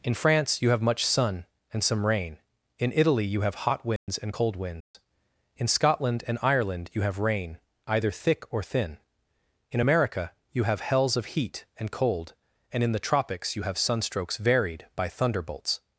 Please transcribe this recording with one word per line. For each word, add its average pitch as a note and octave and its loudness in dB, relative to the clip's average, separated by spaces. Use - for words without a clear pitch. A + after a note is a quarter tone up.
In B2 2
France D#3 2
you A#2+ 4
have A#2 4
much A#2 0
sun G2 0
and A2 -2
some G#2+ 0
rain; F#2 0
in B2 0
Italy D3 4
you G2+ 0
have G#2 -2
hot B2+ 0
winds G#2+ -4
and G#2+ -6
cold A2+ -2
winds; F2+ -10
in A#2+ -2
Scotland B2 2
and A#2 -2
Ireland G2+ 0
you G#2+ -2
have G2+ 0
rain, G2 -2
either A2 2
thick - 0
or A2 -2
thin; F#2 -4
in A#2+ 0
America B2+ 2
you A#2+ 0
have G#2 2
hells C3 2
of A#2 -4
heat - -4
and A2 -6
cold, F#2 -2
and B2 0
in A#2 2
the A2 0
Tropics - -2
you G#2 -4
have F#2 -4
sunstrokes A2 -2
varied G#2+ 2
by F#2 -2
thunderbolts. F2+ -2